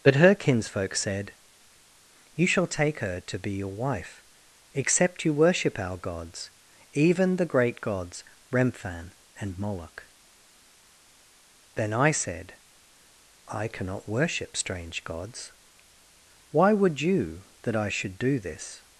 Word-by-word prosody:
But 140 0 +9
her 180 +7 +10
kinsfolk 115 - 0
said, 100 -1 -2 1.0
"You 170 +4 +3
shall 185 -1 +4
take 150 -3 0
her 95 -6 -4
to 110 - -8
be 105 - -6
your 100 0 -6
wife 125 +7 -6 0.5
except 180 +8 +3
you 160 - +3
worship 160 0 +4
our 95 0 -5
gods, 85 -2 -10 0.4
even 180 +5 +4
the 180 - +2
great 125 -6 +1
gods 90 -5 -6 0.3
Remphan 95 -9 -1 0.3
and 95 -4 -8
Moloch." 100 -5 -8 1.7
Then 110 -1 -2
I 140 +6 +5
said, - - -3 0.9
"I 110 +1 -5
cannot 95 -1 -9
worship 145 +11 -1
strange 85 -2 -4
gods; - - -10 1.0
why 190 +8 +7
would 190 -9 +3
you 150 - 0 0.2
that 120 -2 -2
I 105 -1 0
should 95 -1 -3
do 135 +3 +1
this?" - - -10
120 Hz, 125 wpm, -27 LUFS, 95-155 Hz, 1.7 s, her